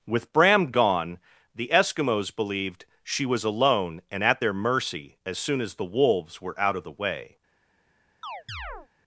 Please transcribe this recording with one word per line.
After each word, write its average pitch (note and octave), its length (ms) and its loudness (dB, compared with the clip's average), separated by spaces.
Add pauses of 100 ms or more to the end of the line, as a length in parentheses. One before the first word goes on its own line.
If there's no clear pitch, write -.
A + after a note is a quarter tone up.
With A2+ 260 -2
Bram F3 380 6
gone, F2+ 480 2 (340)
the A#2+ 160 -8
Eskimos C#3 680 2
believed G2 500 -6 (180)
she - 220 -4
was B2 180 -2
alone G#2+ 640 0
and G2 140 -4
at A#2 180 2
their G#2+ 140 0
mercy G2 760 -4
as F#2 120 -6
soon C#3 220 -2
as G#2 140 -6
the G2+ 100 -6
wolves F#2+ 560 0
were F#2 180 -8
out G2 180 2
of E2+ 80 -6
the E2 60 -12
way. D2+ 460 -6 (1700)